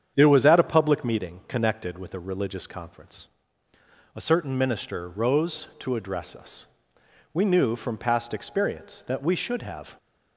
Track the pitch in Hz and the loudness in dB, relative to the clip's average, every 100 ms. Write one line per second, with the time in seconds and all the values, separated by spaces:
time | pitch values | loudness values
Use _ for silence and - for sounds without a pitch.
0 | _ - 147 143 139 180 165 160 147 143 | _ 4 6 8 8 6 6 2 4 0
1 | 120 110 87 90 - 120 113 107 90 90 | 0 -2 -4 -12 -6 0 0 0 -8 -8
2 | 90 92 90 95 98 95 - 90 82 - | -10 -8 -6 -4 -4 -6 -8 -12 -12 -16
3 | - - - _ _ _ _ _ _ _ | -20 -20 -20 _ _ _ _ _ _ _
4 | _ 113 - 170 139 131 131 110 - 92 | _ -12 2 2 2 0 0 0 -4 -8
5 | 87 90 120 147 170 - - - - 120 | -6 -2 2 2 0 -6 -14 -10 -4 -4
6 | 95 90 - - - - - _ _ _ | -4 -6 -6 -16 -18 -18 -20 _ _ _
7 | _ _ _ 160 202 180 123 120 - 110 | _ _ _ -2 2 4 2 0 -4 -4
8 | 123 117 - 107 - 190 185 80 - - | 0 0 -2 -8 -6 -2 -2 -4 -12 -16
9 | - 127 147 185 - 247 - 78 76 - | -6 -4 -2 -2 -2 -6 -6 -10 -14 -20
10 | _ _ _ | _ _ _